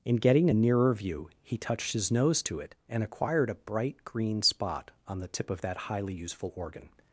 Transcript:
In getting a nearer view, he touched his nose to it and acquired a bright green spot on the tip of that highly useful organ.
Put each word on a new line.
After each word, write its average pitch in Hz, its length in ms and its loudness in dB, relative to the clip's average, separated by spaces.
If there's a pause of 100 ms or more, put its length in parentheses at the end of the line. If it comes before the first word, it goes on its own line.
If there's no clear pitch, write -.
In 120 120 4
getting 131 340 6
a 147 60 6
nearer 120 400 6
view, 87 360 -6 (140)
he - 140 -6
touched - 340 -6
his 104 180 -2
nose 131 340 2
to - 180 -6
it - 120 -14 (140)
and 113 160 -4
acquired 143 460 0
a 101 60 -6
bright 110 500 -6
green 107 360 -2
spot 85 500 -2 (180)
on 95 100 -6
the 90 80 -8
tip - 220 -8
of 95 100 -4
that 92 160 -6
highly 101 380 -6
useful 87 420 -10
organ. 82 320 -12 (260)